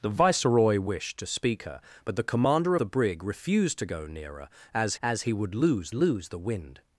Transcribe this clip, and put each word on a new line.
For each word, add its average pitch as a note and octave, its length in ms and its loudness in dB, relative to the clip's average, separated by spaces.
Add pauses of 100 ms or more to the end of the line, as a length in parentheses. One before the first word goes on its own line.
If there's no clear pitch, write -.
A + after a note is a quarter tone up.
The A2 80 -2
Viceroy A#2 680 6
wished F#2+ 400 -6
to F#2+ 80 -10
speak - 360 -2
her, C#2 160 -12 (260)
but A2+ 100 -6
the A2+ 80 -2
commander D3+ 560 2
the B2 60 0
brig F#2+ 380 0
refused F3 560 0
to A2 60 -4
go E2 220 -6
nearer D2 420 -12 (240)
as A2 280 2
as A#2 200 -2
he A#2 120 -2
would G2+ 220 -2
lose A#2 400 0
lose B2+ 360 0
the F2 100 -10
wind. F2 400 -6 (200)